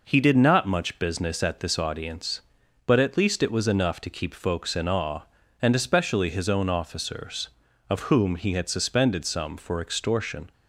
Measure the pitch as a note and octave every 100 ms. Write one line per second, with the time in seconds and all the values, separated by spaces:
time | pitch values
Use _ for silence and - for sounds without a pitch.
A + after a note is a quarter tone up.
0 | - C#3+ C#3+ C3 C3+ F3+ G2 F2+ - -
1 | E2+ E2 E2+ D#2+ E2+ - F2+ - D#2+ D#2
2 | D#2+ E2 - - _ _ _ _ - B2
3 | C3+ - G3+ - C#3 A2+ G#2+ G2 F2+ -
4 | F2+ - F2+ - F#2+ E2+ - F2 E2+ F#2+
5 | D2+ D2+ - _ _ _ A#2+ B2 - F3+
6 | E3+ G#2 F2+ F2+ F#2 G2 F#2 F2 E2 E2
7 | - - - - - _ _ _ _ G2
8 | - C#3+ G2 E2+ G#2 F2+ E2+ F#2 - A#2+
9 | C3 F2+ D2 F2 D#2 D#2+ - F2 E2 -
10 | - A2+ - D2+ F#2 _